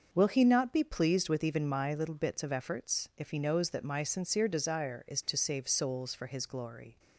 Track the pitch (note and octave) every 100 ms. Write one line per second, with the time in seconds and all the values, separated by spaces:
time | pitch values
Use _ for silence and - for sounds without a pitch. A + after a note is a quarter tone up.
0 | _ E3+ G3+ C4 B3 B3 B3+ D#4 D#4 -
1 | D#3+ F#3 - D#3 D#3+ D#3 D3 C3+ C#3 D3+
2 | D#3+ D3+ D3+ - D3 C3 - E3+ - -
3 | - - D3+ D3+ D3 E3 E3+ - C#3+ C#3+
4 | D3 F#3+ F3 G#3 A3 E3 D3 D#3+ C#3 A#2+
5 | - C#3 - C#3+ - C#3 B2+ - C#3 B2+
6 | B2+ - B2+ C3+ - C3 A#2 A#2 A#2 -
7 | _